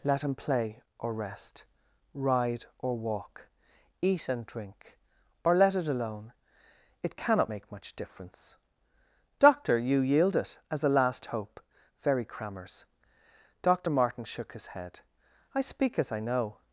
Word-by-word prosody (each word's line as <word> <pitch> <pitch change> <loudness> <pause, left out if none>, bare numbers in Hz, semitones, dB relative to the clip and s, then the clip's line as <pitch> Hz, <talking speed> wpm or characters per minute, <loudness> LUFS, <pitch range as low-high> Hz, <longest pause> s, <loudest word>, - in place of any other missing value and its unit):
Let 140 0 +2
him 140 -2 0
play 120 -4 -2 0.2
or 115 0 -3
rest, 105 -2 -4 0.5
ride 125 -3 +1
or 125 -1 -2
walk, 110 -3 -6 0.5
eat 185 -5 +1
and 120 -4 -3
drink, 105 -3 -11 0.5
or 170 +1 +6
let 195 +1 +7
it 180 -4 -1
alone; 115 -4 -4 0.7
it - - -3
cannot - - +2
make - - -9
much - - -6
difference." - - -9 0.8
"Doctor! 285 - +8
You 135 +3 +2
yield 155 +8 +4
it, - - -1
as 155 -1 -2
a 145 - +5
last 130 -2 +3
hope, 110 -1 -7 0.4
very 130 -5 +1
crammers." 95 -5 -7 0.8
Doctor 180 -1 +3
Martin 125 -5 +2
shook - - -5
his - - -6
head. 90 -1 -10 0.5
"I 270 - +2
speak 265 -1 +2
as 135 - +1
I 110 - -3
know. 115 -1 -2
125 Hz, 145 wpm, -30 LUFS, 110-150 Hz, 0.8 s, Doctor